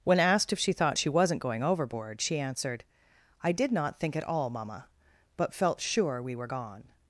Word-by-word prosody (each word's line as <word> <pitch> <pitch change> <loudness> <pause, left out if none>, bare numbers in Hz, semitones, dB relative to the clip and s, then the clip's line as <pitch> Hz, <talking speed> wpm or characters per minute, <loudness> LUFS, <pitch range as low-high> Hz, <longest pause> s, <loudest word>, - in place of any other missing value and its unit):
When 180 0 +6
asked 185 +6 +5
if 210 - -1
she 190 - +3
thought - - +2
she 155 - +3
wasn't 170 +1 +3
going 125 -1 -3
overboard, 115 - -2
she 160 -2 +1
answered, 130 -3 -4 0.6
"I 170 +1 +3
did 260 +8 +1
not 165 -11 -1
think 160 -3 -3
at 155 - -2
all, 160 -6 -1
mamma, 110 -3 -10 0.5
but - - -1
felt - - +1
sure 145 - +1
we 125 -1 -6
were 120 0 -7
gone." 120 -5 -8
145 Hz, 205 wpm, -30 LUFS, 120-175 Hz, 0.6 s, When